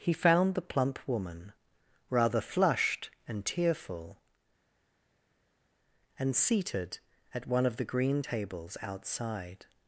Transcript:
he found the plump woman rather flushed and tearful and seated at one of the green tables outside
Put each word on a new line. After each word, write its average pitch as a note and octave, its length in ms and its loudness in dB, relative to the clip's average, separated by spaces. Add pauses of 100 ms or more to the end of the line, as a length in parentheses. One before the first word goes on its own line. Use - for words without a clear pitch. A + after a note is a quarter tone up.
he E3+ 120 2
found F3+ 420 4
the F3 80 -2
plump C3 340 0 (100)
woman F#2+ 460 -4 (560)
rather A#2 320 4
flushed - 680 0 (160)
and G#2+ 180 -6
tearful F#2+ 760 -2 (2000)
and C3+ 200 0
seated A2 640 0 (340)
at B2+ 140 -6
one B2+ 180 4
of A2+ 120 0
the - 60 0
green C3+ 380 0
tables G2 640 -6
outside G2 840 -8 (240)